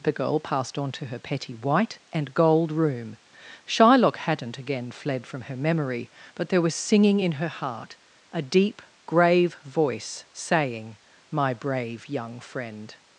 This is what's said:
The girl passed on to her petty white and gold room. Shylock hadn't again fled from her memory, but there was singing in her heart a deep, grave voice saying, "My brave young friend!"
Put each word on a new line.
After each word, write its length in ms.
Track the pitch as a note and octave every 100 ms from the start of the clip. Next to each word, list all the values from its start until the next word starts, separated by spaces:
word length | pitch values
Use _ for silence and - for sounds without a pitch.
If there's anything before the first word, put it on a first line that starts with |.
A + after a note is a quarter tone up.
The 80 | -
girl 280 | C#3+ C3 D3+
passed 380 | - C3+ C3 -
on 140 | C#3
to 120 | - B2+
her 120 | A#2+
petty 340 | - C#3 -
white 440 | A2+ C#3 D#3+ A3+ - _
and 220 | D#3+ C3+
gold 380 | D3+ D#3+ D#3+ E3
room. 460 | D#3 D#3 B2 A2+ - _ - - -
Shylock 520 | - - A3+ C4 F#3 -
hadn't 400 | - D#3 A#2 B2
again 340 | C3 C3 B2
fled 360 | - D3 C3 A#2+
from 140 | C3+
her 120 | A#2
memory, 540 | B2+ D3+ E3 C3+ A#2+ - - -
but 140 | - F3
there 120 | F#3
was 140 | E3
singing 440 | - - G#3 G#3 G3+
in 160 | F#3
her 140 | C#3 E3
heart 500 | - C#3+ A2+ - - _ _ _
a 100 | E3+
deep, 400 | C3+ F#3 G3+ - - _
grave 520 | - D#3+ F3 F3+ F3 -
voice 600 | C#3 E3 D3 A2+ - - -
saying, 680 | - - E3+ C#3 A2+ A2 G#2+ _ _ _
"My 220 | D3+ C3+
brave 540 | A#2+ C#3+ C3 A#2 A#2 -
young 320 | C#3 A#2 A#2+
friend!" 560 | - C3+ A#2 G#2+ A2 - _